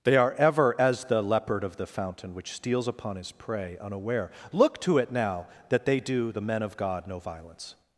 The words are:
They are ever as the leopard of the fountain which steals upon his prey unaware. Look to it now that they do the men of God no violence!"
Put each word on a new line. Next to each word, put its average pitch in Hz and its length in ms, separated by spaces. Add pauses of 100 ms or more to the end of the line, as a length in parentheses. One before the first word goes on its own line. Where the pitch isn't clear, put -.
They 131 140
are 127 160
ever 143 480
as 127 260
the 110 160
leopard 104 420
of 92 140
the 95 100
fountain 92 480
which - 180
steals 123 340
upon 107 300
his 90 160
prey 95 480
unaware. 101 500 (220)
Look 220 280
to 170 180
it 120 120
now 101 360 (240)
that 123 140
they 135 140
do 123 320
the 104 100
men 110 220
of 104 140
God 92 300
no 92 120
violence!" 82 560 (220)